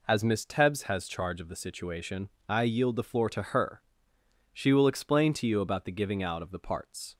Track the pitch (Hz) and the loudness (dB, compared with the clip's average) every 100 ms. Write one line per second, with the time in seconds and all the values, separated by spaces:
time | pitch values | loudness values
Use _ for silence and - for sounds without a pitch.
0 | - 110 110 110 - - 147 143 - 95 | 2 2 2 0 -2 4 4 4 -4 -4
1 | - - 90 87 85 - 92 - 87 85 | -4 -6 -4 -6 -10 -10 -10 -8 -8 -6
2 | - 95 98 _ - 107 120 113 127 120 | -6 -6 -8 _ -2 0 2 2 0 0
3 | - 123 113 - 101 127 98 - _ _ | -2 -2 0 -2 -2 0 0 -6 _ _
4 | _ _ _ _ _ - 139 139 139 - | _ _ _ _ _ -2 4 6 6 2
5 | - 147 156 147 117 104 95 95 - 92 | 2 4 4 2 0 0 0 -4 -4 -4
6 | 101 98 92 82 85 92 - 90 - - | -2 -2 -2 -4 -8 -12 -6 -6 -6 -14
7 | - | -14